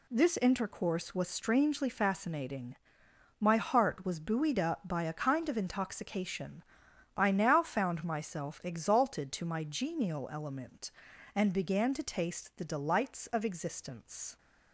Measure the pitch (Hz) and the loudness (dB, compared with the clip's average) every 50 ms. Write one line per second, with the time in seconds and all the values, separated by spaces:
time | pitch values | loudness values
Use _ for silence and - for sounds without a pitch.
0 | _ _ 247 226 311 339 - - - 247 262 - 233 202 - - 190 170 165 170 | _ _ 2 4 4 4 4 4 4 4 4 4 0 -6 -4 -2 0 0 0 0
1 | - - - 185 180 - - - - - 226 262 285 302 285 - 285 247 - - | -2 -4 -2 -2 -2 -2 -4 -4 0 2 4 4 4 4 2 0 -2 -4 0 2
2 | 214 196 190 - - 170 165 147 135 127 139 135 123 123 - _ _ _ _ _ | 2 2 2 0 -4 -6 -4 -4 -4 -4 -6 -6 -8 -10 -12 _ _ _ _ _
3 | _ _ _ _ - _ _ _ 214 214 220 226 - - - 247 214 160 - - | _ _ _ _ -20 _ _ _ 4 4 4 4 2 4 4 4 4 4 2 -2
4 | 185 185 175 156 156 185 220 247 311 311 262 202 165 165 - - - 175 180 170 | -4 -4 -4 -4 -2 -2 0 2 2 2 2 2 2 0 -2 -2 -4 -4 -2 -2
5 | 170 160 165 - - 254 285 330 330 302 247 226 190 175 - 202 190 - - - | -2 -2 -4 0 2 2 2 2 0 -2 -2 -2 -2 -2 -2 -4 -4 -4 -6 -10
6 | - - - 196 180 - - - 139 135 139 160 - _ - - - - - - | -10 -6 -6 -6 -6 -6 -6 -8 -8 -10 -12 -16 -18 _ -20 -20 -20 -20 -20 -20
7 | - _ _ - 190 202 196 196 214 240 285 339 320 - - 220 196 180 170 165 | -20 _ _ 0 2 2 4 4 6 6 6 6 4 2 0 0 0 0 0 -2
8 | 156 170 160 147 147 - - 160 143 143 - - - 180 170 165 156 - 208 240 | -4 -4 -4 -4 -6 -6 -6 -6 -6 -6 -8 -8 -8 -6 -6 -2 2 4 6 6
9 | 269 262 - - 143 135 - - 170 170 160 160 160 151 147 - 254 311 339 320 | 4 2 0 -6 -4 -4 -6 -6 -4 -4 -4 -4 -4 -6 -4 -4 -4 -4 0 0
10 | 233 175 156 147 127 - 151 151 151 147 135 135 127 - - - - - _ - | 0 0 0 -4 -4 -6 -6 -6 -6 -6 -6 -8 -10 -12 -14 -14 -14 -14 _ -16
11 | - - - - - - _ 202 208 202 170 196 185 156 190 196 226 262 277 311 | -20 -20 -20 -20 -20 -4 _ 2 2 4 4 2 0 2 2 2 2 2 0 -2
12 | - - - - 170 170 - - - - _ - 208 151 165 147 139 151 170 202 | -4 -4 -2 -2 -2 -2 -4 -8 -12 -12 _ -10 -6 -4 -4 -2 0 2 2 2
13 | 269 - - - - - - 226 208 226 180 165 - 170 - - - - 127 110 | 2 0 -6 -12 -6 -2 -2 0 0 -2 -4 -4 -6 -6 -6 -8 -10 -12 -14 -14
14 | - - - - - - - _ _ _ _ _ _ _ | -14 -14 -10 -10 -10 -10 -12 _ _ _ _ _ _ _